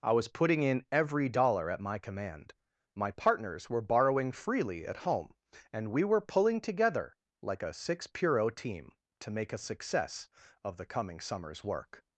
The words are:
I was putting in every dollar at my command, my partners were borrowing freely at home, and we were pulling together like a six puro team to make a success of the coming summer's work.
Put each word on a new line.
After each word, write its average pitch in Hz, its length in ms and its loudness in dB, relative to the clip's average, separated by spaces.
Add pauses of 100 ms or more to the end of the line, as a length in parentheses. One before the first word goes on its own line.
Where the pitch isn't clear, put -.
I 113 100 4
was 117 140 4
putting 160 360 2
in 131 280 2
every 147 380 2
dollar 113 400 4
at 87 100 -2
my 101 200 -4
command, 95 560 -10 (400)
my 101 160 0
partners 110 580 0
were 117 140 -2
borrowing 131 480 4
freely 127 560 -4
at - 180 -8
home, 120 300 -2 (360)
and 110 200 -4
we 139 120 2
were 208 180 2
pulling 220 380 2
together 196 540 0 (300)
like 98 180 -2
a 82 140 -4
six - 340 -4
puro 120 420 2
team 98 440 -8 (260)
to - 120 -10
make 107 220 -2
a 110 60 -6
success - 720 -4 (340)
of 95 140 -6
the 90 100 -8
coming 92 320 -4
summer's 82 460 -8
work. 87 400 -6 (120)